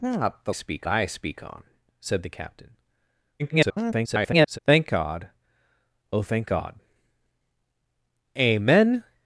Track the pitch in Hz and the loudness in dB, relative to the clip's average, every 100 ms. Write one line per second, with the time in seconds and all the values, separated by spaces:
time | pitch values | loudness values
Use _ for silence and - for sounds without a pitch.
0 | 247 233 107 - - 98 - 76 87 107 | -2 -2 -2 -4 -6 -6 -6 -6 -2 -2
1 | 95 - 78 - - - - _ _ _ | -2 -4 -10 -10 -16 -18 -20 _ _ _
2 | - 98 90 - 80 _ - _ _ _ | -4 -4 -4 -12 -14 _ -20 _ _ _
3 | _ _ _ _ 147 156 143 - 233 120 | _ _ _ _ -2 2 2 0 -2 -2
4 | 113 113 104 165 151 - - 156 156 92 | -2 -2 2 4 4 2 2 2 2 -2
5 | 78 82 - _ _ _ _ _ _ _ | -2 -6 -12 _ _ _ _ _ _ _
6 | _ 107 98 113 113 90 80 - _ _ | _ -6 -2 -4 -2 -4 -4 -16 _ _
7 | _ _ _ _ _ _ _ _ _ _ | _ _ _ _ _ _ _ _ _ _
8 | _ _ _ - 123 107 107 180 220 247 | _ _ _ 0 2 2 6 6 6 2
9 | - _ | -6 _